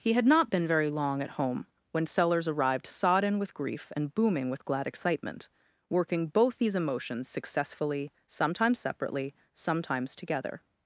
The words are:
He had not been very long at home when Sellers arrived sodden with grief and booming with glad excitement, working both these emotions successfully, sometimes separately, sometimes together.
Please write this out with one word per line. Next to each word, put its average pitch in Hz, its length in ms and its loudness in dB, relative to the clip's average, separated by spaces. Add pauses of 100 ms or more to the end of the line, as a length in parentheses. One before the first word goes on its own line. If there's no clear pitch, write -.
He 226 120 2
had 233 120 2
not 311 240 6
been 175 180 2
very 156 220 4
long 143 320 -2
at - 200 -6
home 131 260 -2 (240)
when 160 160 0
Sellers 170 400 2
arrived 135 400 0
sodden 196 500 2
with 202 160 -4
grief - 420 -6
and 147 200 -2
booming 180 340 2
with 131 160 -6
glad 139 220 -2
excitement, - 600 -4 (440)
working 170 340 0
both 226 320 4
these 220 160 0
emotions 131 560 -2
successfully, 143 800 -4 (140)
sometimes 220 540 0
separately, 135 560 -6 (180)
sometimes 139 640 -2
together. - 480 -6 (220)